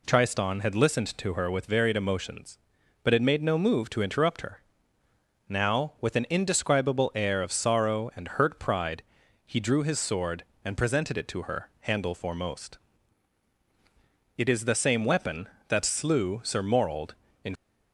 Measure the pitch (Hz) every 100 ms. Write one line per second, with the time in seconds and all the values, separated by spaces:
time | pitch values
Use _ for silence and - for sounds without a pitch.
0 | - 123 123 - 95 95 104 101 151 -
1 | 104 - 101 87 90 92 95 110 113 107
2 | 98 95 - - - - _ _ _ _
3 | 120 117 123 151 156 160 208 175 110 117
4 | 98 - 160 - - - _ _ _ _
5 | _ _ _ _ _ 98 101 117 147 _
6 | 113 120 120 175 185 165 - 143 135 131
7 | 131 110 101 98 90 - 117 113 110 107
8 | 117 - 87 - 151 - - 98 82 82
9 | _ _ _ _ _ 120 104 143 147 147
10 | - 98 87 85 - _ 98 101 120 139
11 | 156 104 82 92 80 78 - _ - 107
12 | 90 87 87 85 90 - - - _ _
13 | _ _ _ _ _ _ _ _ _ _
14 | _ _ _ - 120 120 113 110 143 117
15 | 110 180 - 80 95 _ _ 104 - -
16 | 151 151 92 107 - 110 98 123 95 76
17 | 78 - _ _ 107 92 _ _ _